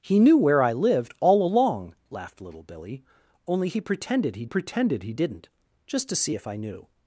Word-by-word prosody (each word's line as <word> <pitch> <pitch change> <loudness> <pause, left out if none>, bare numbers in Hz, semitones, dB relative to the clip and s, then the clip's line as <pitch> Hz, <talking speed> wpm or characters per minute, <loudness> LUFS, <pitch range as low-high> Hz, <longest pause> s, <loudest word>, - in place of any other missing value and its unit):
"He 200 +1 +2
knew 280 +9 +8
where 145 - +4
I 120 -2 +1
lived 120 0 0
all 190 +2 +5
along," 210 - 0
laughed - - -14
Little 85 -3 -17
Billee, 85 +12 -15 0.4
"only 180 +1 -2
he 220 - -4
pretended 220 - -3
he 115 +3 -10
pretended 190 - -3
he 110 +3 -10
didn't, 165 +9 -5 0.4
just 270 -2 -4
to 185 - -3
see 155 - 0
if - - -10
I 105 -1 -9
knew." 105 -2 -12
170 Hz, 195 wpm, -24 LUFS, -, 0.4 s, knew